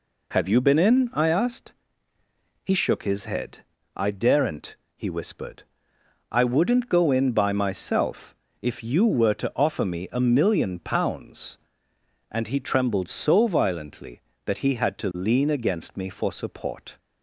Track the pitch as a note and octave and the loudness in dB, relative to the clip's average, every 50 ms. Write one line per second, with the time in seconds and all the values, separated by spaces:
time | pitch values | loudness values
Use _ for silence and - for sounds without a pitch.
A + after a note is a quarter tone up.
0 | _ _ _ _ _ _ - G#2+ F2 F2+ G#2 B2+ B2+ C#3 C#3+ D#3 F3 G#3+ B3 C4 | _ _ _ _ _ _ 0 0 2 4 2 4 4 4 4 4 4 4 4 4
1 | B3+ A#3+ - D3 D#3 D#3+ D#3+ F#3 A#3+ B3 A#3+ - _ - _ _ _ _ _ _ | 2 0 0 0 0 2 2 0 -2 -2 -6 -10 _ -20 _ _ _ _ _ _
2 | _ _ _ _ _ _ _ _ _ _ _ _ _ - F#3+ - - - A2 - | _ _ _ _ _ _ _ _ _ _ _ _ _ -2 0 0 2 0 0 0
3 | - G#2 G2 G2+ - G#2+ G#2 C2+ B1 - - - _ _ _ _ _ _ _ - | 0 -2 -2 -2 -2 -4 -4 -6 -6 -8 -12 -20 _ _ _ _ _ _ _ -2
4 | G2 G#2 G2+ F#2+ A2 A#2+ C#3 D3 C3+ G2 D#2+ D2 - - - _ _ _ _ _ | -2 -2 -2 2 2 2 4 4 2 -2 -4 -8 -12 -16 -18 _ _ _ _ _
5 | - F#2+ E2 E2+ D#2+ - - - C#2 A#1 A1+ - - _ _ _ _ _ _ _ | -6 -4 -4 -4 -6 -6 -10 -10 -12 -12 -12 -18 -20 _ _ _ _ _ _ _
6 | _ _ _ _ _ _ - A#2+ B2+ B2 A#2+ C#3 F3 G3 B3 B3 A#3+ - - F3 | _ _ _ _ _ _ 0 2 2 2 2 2 2 4 2 0 0 2 2 2
7 | F3 D3+ C3 C3 C3+ C3 A2+ A2 G2+ G2+ G2+ G2+ G2+ G2 F#2+ - - - A3+ G#3 | 2 4 2 2 2 2 2 2 2 2 2 0 0 -2 -2 -4 -4 -2 0 0
8 | - C2+ - - - - _ _ _ _ _ _ - B2 - - - A2+ B2+ E3+ | 0 0 -4 -10 -20 -20 _ _ _ _ _ _ -4 -4 -4 -4 -6 0 2 2
9 | A3+ A3+ D#3+ A#2+ A2+ G#2+ G#2 - - A2+ _ - C#3+ D#3 - - A#2 F#2+ F2 E2+ | 2 4 4 4 4 4 2 0 -4 -4 _ 0 0 0 2 -2 -2 -2 -2 -4
10 | F#2 - - B2 B2+ A#2+ A#2+ C3 E3 G#3 A3 E3+ A#2+ F#2+ F2+ F2 _ - A#2 F3 | -6 -4 -2 0 2 4 4 4 4 4 2 2 0 -2 -4 -8 _ -4 -2 0
11 | F3+ C3 D#2+ C#2 B1 A#1 - - - - - _ _ _ _ _ _ _ _ _ | 0 -2 -4 -6 -12 -16 -14 -12 -12 -12 -12 _ _ _ _ _ _ _ _ _
12 | _ _ _ _ _ _ - A2+ A2+ G#2 C3 C#3 - - - C3 B2+ B2 G#2 G2 | _ _ _ _ _ _ -6 -6 -4 -2 -4 -4 -2 0 2 2 2 2 0 -2
13 | F2+ - - - - - E3 G3+ A#3+ A3 F#3 D3 A2+ G2 F2+ E2 D#2 D2 - - | -2 -2 -6 -2 2 2 4 4 4 2 0 0 0 0 -2 -4 -6 -10 -14 -14
14 | C#2 B1+ A#1+ - _ _ _ _ _ - G2+ - - C#3 C3 A2 B2 G2+ - - | -14 -14 -14 -16 _ _ _ _ _ -4 -4 0 0 -2 0 2 0 -2 -2 -2
15 | - G2 F2 F2+ F#2 G#2 A#2+ C3 C#3+ D3+ D3+ C3+ A2 G#2 F2+ E2 - - _ G2 | -4 -4 -2 -2 0 2 2 2 2 0 -2 0 -2 -2 -2 -2 -6 -8 _ -6
16 | F#2 F#2 - - A2+ G2 - - - G#2+ _ - - C#2+ A#1 - _ - - _ | -8 -8 -6 -4 -4 -4 -4 -4 -10 -10 _ -6 -6 -6 -6 -8 _ -20 -20 _
17 | _ _ _ _ | _ _ _ _